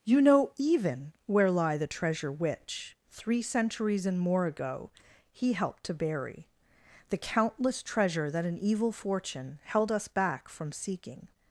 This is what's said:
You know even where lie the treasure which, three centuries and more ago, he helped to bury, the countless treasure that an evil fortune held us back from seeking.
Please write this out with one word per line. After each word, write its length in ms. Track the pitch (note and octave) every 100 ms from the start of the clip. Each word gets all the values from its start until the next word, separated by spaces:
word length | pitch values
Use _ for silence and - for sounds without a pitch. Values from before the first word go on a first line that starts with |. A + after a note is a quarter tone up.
You 160 | G#3+ C4+
know 320 | C#4 C#4 - -
even 560 | C#4+ E4 F3+ B2 C#3+ _ -
where 240 | G3+ F#3+
lie 260 | F3+ E3 D3+
the 80 |
treasure 460 | D3+ - E3 D#3+ D3
which, 680 | D3 E3 - - - - - _
three 300 | - A3 A#3+
centuries 680 | A3+ B3 A3+ - G#3+ G3+ F#3+
and 120 | F3+
more 280 | F3+ F#3 F3
ago, 420 | C#3+ C3+ C3 - _ - - _
he 220 | - B3
helped 300 | F#3+ F3+ -
to 80 | -
bury, 540 | D#3+ D#3+ D3+ A#2+ - - _ _ _ _ - _
the 80 | F#3+
countless 680 | - A#3 A3+ - C4 -
treasure 480 | - A3+ G3 D#3+ D3+
that 140 | E3
an 120 | F3 E3+
evil 340 | G3+ G#3+ A#3
fortune 680 | G#3+ G3+ F#3+ - C3+ C3 D3
held 280 | - A3 G#3+
us 160 | G#3+ -
back 420 | - F#3+ C3+ -
from 220 | - D3+
seeking. 560 | - - F#3 - C#3 F3 _ _